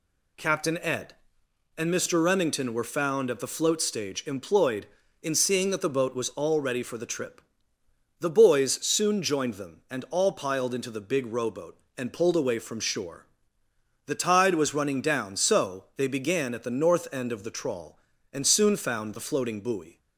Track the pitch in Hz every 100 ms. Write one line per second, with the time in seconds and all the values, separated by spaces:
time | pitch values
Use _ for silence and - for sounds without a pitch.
0 | _ _ _ - 160 151 160 170 165 160
1 | - - _ _ _ _ _ - 165 180
2 | - 175 165 190 165 143 127 113 113 151
3 | 143 135 127 117 123 - 160 160 - 120
4 | 101 92 - 135 - 202 147 104 - _
5 | _ _ 165 147 - 190 190 185 175 135
6 | 131 123 120 - 151 156 135 123 120 117
7 | 117 - 127 - _ _ _ _ _ _
8 | _ _ 170 156 214 143 131 - - -
9 | 208 208 139 143 127 104 90 78 _ 131
10 | - 170 190 185 139 135 127 123 120 110
11 | 98 135 120 120 113 95 82 - _ -
12 | 120 - 170 170 127 117 - 113 - 120
13 | 87 78 _ _ _ _ _ _ _ _
14 | - 143 165 180 190 165 147 143 143 135
15 | 147 139 101 98 - 208 110 92 - -
16 | 135 135 131 180 131 117 123 123 165 170
17 | - 135 123 113 107 - 135 92 78 _
18 | _ _ _ 139 135 - 208 202 - 117
19 | 107 110 - 143 120 107 107 107 82 _
20 | _